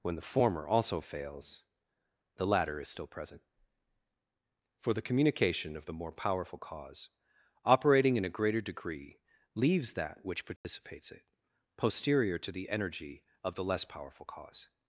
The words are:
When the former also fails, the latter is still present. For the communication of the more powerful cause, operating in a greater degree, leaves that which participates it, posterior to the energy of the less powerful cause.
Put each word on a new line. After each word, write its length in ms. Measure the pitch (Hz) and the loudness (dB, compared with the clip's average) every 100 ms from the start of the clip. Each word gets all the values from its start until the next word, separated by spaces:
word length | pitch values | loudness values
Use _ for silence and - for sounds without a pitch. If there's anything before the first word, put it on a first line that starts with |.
When 140 | 87 | -2
the 120 | 85 - | -4 0
former 400 | 131 120 82 76 | 4 4 4 2
also 320 | 113 - 87 | 2 4 -2
fails, 640 | - 76 71 71 - - _ _ _ _ _ _ _ - | -4 -8 -8 -8 -12 -14 _ _ _ _ _ _ _ -4
the 100 | 95 | 2
latter 320 | 101 80 76 | 2 2 -4
is 80 | 69 | -6
still 200 | - - | -6 -8
present. 340 | - 76 71 _ _ _ _ _ _ _ _ _ _ _ _ _ _ | -8 -10 -12 _ _ _ _ _ _ _ _ _ _ _ _ _ _
For 160 | - | -2
the 80 | 110 | -2
communication 760 | - 127 151 - 95 82 80 | 0 4 4 4 2 2 -4
of 100 | 76 | -8
the 140 | 80 82 | -8 -6
more 140 | 82 | -8
powerful 460 | - 104 92 85 90 | -4 -2 -2 -4 -10
cause, 500 | - 78 69 69 - _ _ _ _ _ | -12 -12 -10 -10 -12 _ _ _ _ _
operating 500 | 110 131 151 139 131 | 4 6 8 6 6
in 80 | 120 | 4
a 120 | 92 | 0
greater 260 | - 107 110 | 0 0 0
degree, 580 | 98 85 87 76 69 - _ _ _ | -4 -6 -6 -6 -10 -20 _ _ _
leaves 380 | 110 135 185 120 | 0 2 4 0
that 260 | - 78 - | -4 -6 -6
which 220 | 92 87 | -6 -6
participates 680 | - - 87 - - 71 - | -6 -10 -6 -8 -8 -10 -10
it, 120 | - _ _ _ _ _ - | -10 _ _ _ _ _ 0
posterior 600 | 117 - - 143 107 85 | 0 2 2 2 2 0
to 140 | - | -4
the 180 | 90 92 | -6 -4
energy 560 | 107 95 82 76 71 _ _ | -2 -2 -4 -10 -12 _ _
of 120 | 92 | -6
the 80 | 90 | -2
less 200 | 95 90 | -2 0
powerful 420 | - 80 71 - | -2 -8 -12 -14
cause. 440 | - - 76 - - _ | -16 -14 -12 -14 -14 _